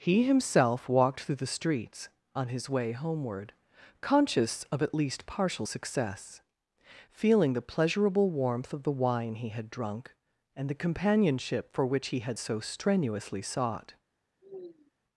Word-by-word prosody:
He 190 +7 +5
himself 245 - +4
walked 130 +1 +4
through 150 - -3
the 130 -1 -3
streets, 150 - -3 0.2
on 135 0 -3
his 125 -1 -6
way 125 -4 -1
homeward, 125 -7 -5 0.5
conscious 280 - +3
of 150 -1 -2
at 150 0 0
least 145 -4 -2
partial 180 - -2
success, - - -5 0.7
feeling 210 - +4
the 120 -1 -6
pleasurable 200 +4 +3
warmth 130 -3 -2
of 145 - -8
the 145 -3 -1
wine 120 -3 0
he 120 0 -7
had 110 0 -9
drunk 105 +3 -8 0.4
and 135 +1 -5
the 145 +4 -5
companionship 175 - +1
for 140 -3 +2
which 135 +1 -1
he 135 - -2
had 120 -3 -6
so 110 +1 -3
strenuously 115 - -1
sought. - - -4
135 Hz, 140 wpm, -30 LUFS, 120-165 Hz, 0.7 s, He